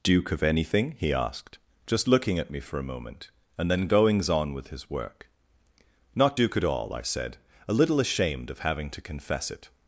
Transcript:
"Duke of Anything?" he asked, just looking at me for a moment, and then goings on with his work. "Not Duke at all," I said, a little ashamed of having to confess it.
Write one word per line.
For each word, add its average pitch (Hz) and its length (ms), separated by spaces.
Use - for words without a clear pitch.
"Duke 90 280
of 80 100
Anything?" 80 560
he 76 160
asked, - 460
just - 220
looking 123 320
at 73 100
me 71 100
for 71 200
a 67 40
moment, 62 460
and 87 120
then 90 180
goings 104 420
on 76 240
with 67 160
his - 200
work. 64 380
"Not 135 220
Duke 120 200
at 95 80
all," 62 300
I 60 80
said, 62 360
a 104 60
little 151 260
ashamed 73 500
of 71 100
having 76 320
to - 100
confess - 500
it. - 180